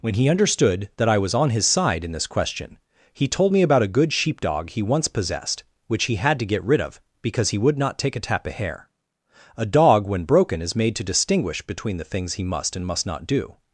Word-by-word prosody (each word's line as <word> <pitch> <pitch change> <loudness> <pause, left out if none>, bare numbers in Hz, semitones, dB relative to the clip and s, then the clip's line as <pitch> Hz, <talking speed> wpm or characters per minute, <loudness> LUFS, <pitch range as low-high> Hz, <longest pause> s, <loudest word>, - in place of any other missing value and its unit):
When 110 -3 -3
he 130 +5 +3
understood 150 - +2
that 115 - +1
I 110 -2 +4
was 95 -2 -1
on 155 -3 +3
his 110 -5 +3
side 80 - +2
in 85 - -8
this 80 - -3
question, - - -5 0.3
he 140 - -1
told 190 +9 +2
me 195 -1 +5
about 145 -8 +5
a 105 - +1
good 145 +9 +2
sheep 155 - 0
dog 85 - -4
he 110 - -5
once 140 +9 +1
possessed 105 -7 -4 0.2
which 110 - 0
he 120 -3 -2
had 145 +1 +1
to 115 - -3
get 105 -1 -2
rid - - +3
of - - -7 0.2
because - - 0
he 105 - -2
would 140 +7 +2
not 135 -1 -2
take 135 -2 -2
a - - -4
tap - - -3
of - - -7
hair! - - -7 0.7
A 115 - -3
dog 105 -5 +6
when 95 -4 -3
broken 125 - +3
is 85 - -4
made 115 -1 0
to 115 - -4
distinguish 195 -4 +1
between 105 -6 -7
the 80 - -9
things 90 -3 -5
he 95 - -6
must 90 +1 -3
and 90 - -7
must 85 -2 -2
not - - -8
do. - - -3
115 Hz, 245 wpm, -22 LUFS, 95-145 Hz, 0.7 s, dog